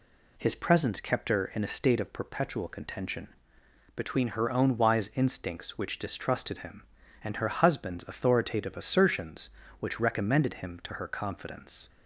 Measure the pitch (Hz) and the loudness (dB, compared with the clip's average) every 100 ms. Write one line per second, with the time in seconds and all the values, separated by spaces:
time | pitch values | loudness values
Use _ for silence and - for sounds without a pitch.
0 | _ _ _ - 113 - - 170 139 98 | _ _ _ -2 -2 0 4 4 4 -2
1 | - 123 - 107 92 110 101 - 127 113 | -2 -2 2 0 0 -4 -4 2 2 2
2 | 98 - - - 139 113 85 - - - | 0 -6 -8 -4 -4 -4 -6 -8 -10 -8
3 | 95 - 90 _ _ _ _ _ _ - | -6 -8 -10 _ _ _ _ _ _ -8
4 | - 135 120 113 117 127 135 113 113 113 | -2 0 0 0 0 4 2 6 4 4
5 | 101 - 131 - 92 85 - - 101 - | 0 0 2 2 -4 -4 -4 -4 -6 -2
6 | - - - 127 - 104 82 - - - | -2 0 0 0 -2 -6 -8 -14 -20 -20
7 | - - 107 104 107 - 175 143 95 87 | -20 -10 -8 -2 -2 4 4 4 -4 -6
8 | - - 127 123 113 110 98 87 - - | -8 0 4 4 2 -2 -4 -4 2 4
9 | 190 - 82 76 - - - - 104 - | 4 2 -6 -10 -10 -12 -20 -8 -6 0
10 | 113 - 101 139 135 - 92 87 - 98 | 0 2 2 4 2 -2 -10 -10 -12 -8
11 | - - 101 92 - - - - - - | -8 -4 -6 -6 -10 -12 -6 -8 -8 -16